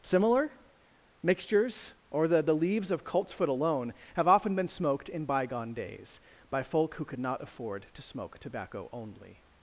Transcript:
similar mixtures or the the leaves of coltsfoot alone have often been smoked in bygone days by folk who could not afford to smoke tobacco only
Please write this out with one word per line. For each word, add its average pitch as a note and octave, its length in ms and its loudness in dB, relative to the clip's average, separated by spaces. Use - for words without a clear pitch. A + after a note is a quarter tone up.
similar A#3 500 4
mixtures G#3 720 0
or D#3 180 2
the D#3+ 140 6
the D#3 140 4
leaves F#3 360 0
of E3 120 -2
coltsfoot F#3 440 0
alone C3+ 460 0
have E3 120 2
often G3 280 6
been F#3 120 0
smoked C#3+ 400 -2
in D#3 180 -6
bygone B2+ 480 -2
days G#2 460 -10
by C3+ 140 -2
folk D#3 320 0
who D#3 100 -6
could B2 160 -8
not B2+ 220 -4
afford G2+ 520 -8
to - 100 -16
smoke - 360 -12
tobacco G#2 540 -10
only G2 500 -14